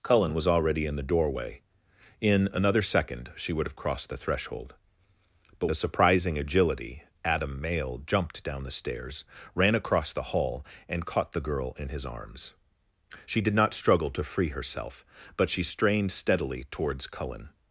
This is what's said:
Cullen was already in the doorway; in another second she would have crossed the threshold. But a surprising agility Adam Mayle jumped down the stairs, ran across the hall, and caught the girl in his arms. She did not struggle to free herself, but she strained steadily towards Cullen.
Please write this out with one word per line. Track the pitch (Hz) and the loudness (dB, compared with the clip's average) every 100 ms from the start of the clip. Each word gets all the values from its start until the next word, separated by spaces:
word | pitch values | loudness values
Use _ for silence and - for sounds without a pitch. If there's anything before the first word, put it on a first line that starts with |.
Cullen | - 120 87 | 6 4 6
was | 80 80 | 2 2
already | 85 80 78 | 4 2 0
in | 78 | -2
the | 71 | -4
doorway; | 67 82 76 64 58 - _ _ _ _ - _ | 0 2 2 -2 -8 -12 _ _ _ _ -20 _
in | 110 101 98 | 2 4 4
another | 92 101 107 | 2 2 4
second | 98 87 78 60 60 | 4 2 0 -8 -10
she | - - | -10 -4
would | 78 73 | -2 -4
have | |
crossed | - 73 71 - | -4 -4 -4 -6
the | 64 | -6
threshold. | - 67 - 60 58 - _ _ _ _ _ _ _ - | -4 -4 -4 -8 -10 -18 _ _ _ _ _ _ _ -4
But | 90 | 0
a | |
surprising | 92 92 - 90 95 90 76 | 0 0 4 6 6 2 -2
agility | 73 92 85 65 58 64 _ _ | 2 4 4 2 -8 -14 _ _
Adam | 85 78 71 67 | -2 -2 -2 -4
Mayle | 80 85 65 62 | -4 -2 -4 -8
jumped | 67 101 85 - | -2 0 0 -8
down | - 69 | -8 -8
the | 65 | -4
stairs, | - 69 60 62 71 - - - | -4 -4 -8 -8 -12 -14 -20 -8
ran | - 95 | 2 2
across | 110 - 90 - | 2 2 0 2
the | - - | -4 -2
hall, | 90 67 60 - - - | 0 0 -4 -12 -20 -6
and | 85 82 | -6 -2
caught | 110 - | -2 -2
the | - | -4
girl | 69 69 64 - | -2 -4 -4 -8
in | 69 | -8
his | 71 | -6
arms. | 65 57 52 53 - _ _ _ _ _ _ - | -8 -10 -12 -10 -10 _ _ _ _ _ _ -20
She | - 113 | -4 0
did | 104 | 2
not | 104 107 | 4 4
struggle | - - 90 76 | 4 4 4 4
to | - | -4
free | - - 82 | -4 -2 -2
herself, | 67 62 - 55 - _ - - - | 0 -2 -2 -6 -12 _ -20 -14 0
but | 92 | 0
she | - | 2
strained | 85 - 107 104 98 | 0 2 2 4 2
steadily | - - 92 69 64 | 2 2 0 0 -4
towards | 65 - 76 65 - | -8 -2 -2 -2 -6
Cullen. | - 65 57 58 _ _ | -6 -8 -8 -14 _ _